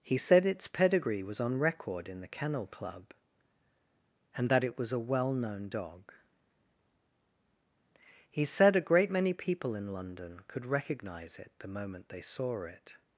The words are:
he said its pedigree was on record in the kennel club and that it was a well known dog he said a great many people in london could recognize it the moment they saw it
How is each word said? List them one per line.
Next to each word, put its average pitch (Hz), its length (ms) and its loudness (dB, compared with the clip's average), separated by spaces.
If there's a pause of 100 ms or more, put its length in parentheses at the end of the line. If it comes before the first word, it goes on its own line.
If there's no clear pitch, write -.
he - 160 0
said 180 280 8
its 190 220 -2
pedigree 160 560 2
was 104 160 -6
on 127 200 0
record 95 500 -2
in 92 120 -8
the 90 60 -12
kennel 143 400 -4
club 90 460 -12 (1200)
and 123 140 0
that 131 140 6
it 123 140 -4
was 117 140 -4
a 120 160 -4
well 131 260 0
known 104 360 -4
dog 92 460 -8 (2250)
he 147 140 0
said 196 320 6
a 175 40 6
great 180 300 4
many 185 220 2
people 175 420 -2
in 101 140 -4
london 90 580 -8
could 123 180 -8
recognize 104 760 -6
it 90 200 -16
the 98 160 -10
moment 98 340 -8
they 90 120 -10
saw 120 440 -4
it - 300 -16 (220)